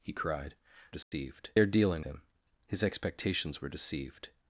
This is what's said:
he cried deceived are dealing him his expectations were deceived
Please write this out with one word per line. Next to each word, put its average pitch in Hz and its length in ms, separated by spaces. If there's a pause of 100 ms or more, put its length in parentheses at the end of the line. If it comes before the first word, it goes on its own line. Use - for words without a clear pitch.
he - 120
cried 71 420 (360)
deceived 69 580 (100)
are 107 60
dealing 98 380
him 73 200 (440)
his 98 180
expectations - 800
were 69 80
deceived 71 580 (220)